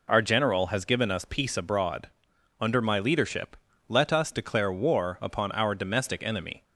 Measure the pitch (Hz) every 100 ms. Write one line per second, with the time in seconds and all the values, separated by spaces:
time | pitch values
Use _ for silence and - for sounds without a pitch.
0 | - 113 104 113 143 92 90 104 - 123
1 | 113 92 - - 135 - 87 101 90 71
2 | - _ _ _ _ _ 110 123 113 104
3 | 110 165 117 - - - _ _ _ 117
4 | 151 160 156 - - 113 101 92 139 127
5 | 90 87 101 - 101 107 107 101 95 117
6 | - - 110 107 80 - _